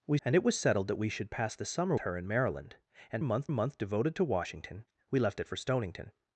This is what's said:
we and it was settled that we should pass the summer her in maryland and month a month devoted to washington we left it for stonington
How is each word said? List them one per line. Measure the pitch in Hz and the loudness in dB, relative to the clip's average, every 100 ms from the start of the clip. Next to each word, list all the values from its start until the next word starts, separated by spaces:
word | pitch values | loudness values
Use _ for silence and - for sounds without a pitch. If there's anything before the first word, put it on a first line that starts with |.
| - | 2
we | 147 | 2
and | 127 | 4
it | 165 | 4
was | 120 - | 4 2
settled | 139 101 98 | 4 4 2
that | 101 | 0
we | 110 | -2
should | - 101 | -2 -6
pass | - 110 | -4 -4
the | - | -4
summer | 104 - 185 139 | -6 -2 0 0
her | 98 90 | 0 -4
in | 90 | -2
maryland | 113 123 71 71 - _ - - | 0 0 -2 -10 -20 _ -20 -8
and | 113 | -4
month | 131 120 143 | 0 0 0
a | |
month | 131 120 - | 0 0 0
devoted | 101 104 143 160 | 0 2 0 0
to | |
washington | 170 95 - 80 - 98 - _ _ | 0 0 -2 -10 -12 -14 -16 _ _
we | 135 | 0
left | 110 - | 0 -2
it | 85 | -6
for | 92 | -4
stonington | - 131 98 - - _ _ | 0 0 -2 -8 -14 _ _